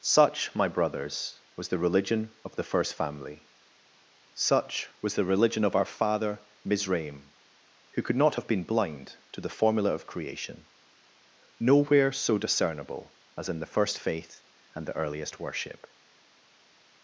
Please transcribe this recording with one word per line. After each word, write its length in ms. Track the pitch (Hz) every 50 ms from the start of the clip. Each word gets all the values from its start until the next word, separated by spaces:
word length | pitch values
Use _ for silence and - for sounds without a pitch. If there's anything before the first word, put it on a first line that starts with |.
| -
Such, 520 | - - 151 151 - - - - - -
my 120 | 107 98
brothers, 760 | 87 82 87 85 80 - 71 69 73 - - - - - - _ _ _
was 120 | - 90
the 100 | - 92
religion 540 | 85 87 87 87 95 98 - 113 110 110 110 - _ _
of 120 | - -
the 80 | - -
first 320 | - - 90 82 - -
family; 540 | - 82 73 76 73 67 69 76 80 _ _ _ _ _ _ _ _ _ _ _ _ _ _ _ _ _ _ _
such 560 | - - - 139 131 - - - - - - _ _
was 140 | - 107 -
the 180 | 107 98 90
religion 320 | 95 95 113 113 - 110 107
of 120 | 101 -
our 100 | 98 98
father 560 | - - - 113 107 107 104 110 104 104 104 - _ _ _ _
Mizraim, 680 | 95 104 95 - 95 92 85 80 73 71 71 69 - _ _ _ _ _ _ _ _ _ _ _ _ -
who 80 | -
could 140 | - - 120
not 220 | 131 143 151 -
have 120 | - -
been 160 | - 113 95 85
blind 540 | - 113 113 101 82 76 69 67 - - - _ _ -
to 80 | -
the 140 | 87 87 -
formula 380 | - 110 110 110 110 101 101 78
of 140 | 78 -
creation, 600 | - - 87 80 69 69 - - - 76 80 80 _ _ _ _ _ _ _ _ _ _ _ _ _ _ _ _ _ _ _
nowhere 540 | 117 123 139 143 143 143 147 143 135 135 131
so 240 | - - - 110
discernible 760 | 101 104 110 - - 98 85 80 73 69 67 67 - - - _ _ _ _ _
as 120 | - 82 92
in 100 | 85 80
the 140 | 80 - -
first 260 | 110 104 - - -
faith 440 | - 95 82 82 80 - - - _ _ _ _ _ _ _
and 140 | 85 80
the 80 | 76 -
earliest 460 | 76 78 76 73 76 76 - - -
worship. 520 | 87 71 69 - - - - - - _ _ _ _ _ _ _ _ _ _ _ _ _ _ _ _ _ _ _ _ _ _ _